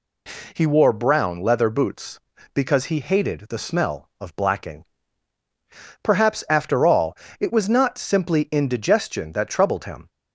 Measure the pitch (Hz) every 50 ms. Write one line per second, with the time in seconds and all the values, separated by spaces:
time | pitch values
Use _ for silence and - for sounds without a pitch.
0 | _ _ _ _ _ - - - - - - - 165 151 147 156 151 131 113 104
1 | 120 127 147 151 110 90 87 87 90 110 120 113 120 110 110 139 135 101 - -
2 | - - - - _ _ _ _ - _ _ 143 135 - 156 135 127 - 165 151
3 | - - 190 208 180 113 85 73 - - 117 107 - - - 180 151 87 76 71
4 | _ _ _ _ 101 85 _ - 98 98 98 101 - 85 76 76 - _ _ _
5 | _ _ _ _ _ _ _ _ _ _ _ _ _ _ _ - - - - _
6 | _ - 196 175 220 214 - - - - 151 151 - - 147 127 143 175 151 95
7 | 82 80 - _ - - - _ 214 - 233 226 185 196 226 254 269 247 - -
8 | - - - 196 180 180 170 151 151 _ - 147 143 127 123 117 107 165 202 220
9 | - - - 104 82 80 87 104 107 - - - 190 180 113 85 - 98 76 65
10 | 73 _ _ _ _ _